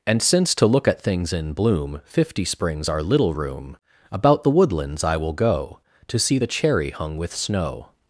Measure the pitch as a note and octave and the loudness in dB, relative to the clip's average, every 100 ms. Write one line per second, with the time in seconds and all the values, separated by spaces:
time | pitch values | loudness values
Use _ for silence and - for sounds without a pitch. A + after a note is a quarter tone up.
0 | - A#2 - F3+ F#3 - A2 C3+ - F#2 | 0 0 4 2 2 4 4 4 2 0
1 | - F#2 F2 F2 D#2 D2+ A2+ F2 C#2+ D2 | -2 -2 -2 -4 -4 0 2 2 -2 -10
2 | _ - D#3+ - F2 - F2 D2+ D2 D#2 | _ -2 0 -2 -4 -2 -4 -2 -4 -2
3 | D#2+ D3 G2+ D2 C#2+ C#2 C#2+ - _ _ | 0 2 2 0 -6 -8 -12 -18 _ _
4 | _ G2 C#3+ D3 C#3+ D#3 F3+ E2 C#2+ D2+ | _ 0 2 4 4 4 4 0 -4 -2
5 | E2 D#2+ D#2+ D#2 A#2 D#2 C#2 - _ _ | -2 0 -2 0 0 0 -4 -14 _ _
6 | - A#2 - C3 A#2 - D#3 A2 C#2 - | -6 -4 0 0 0 0 0 2 -2 -6
7 | D#2 D#2 E2+ - - G2+ D#2+ A#1 - _ | -6 -4 -6 -6 -4 -2 -2 -6 -16 _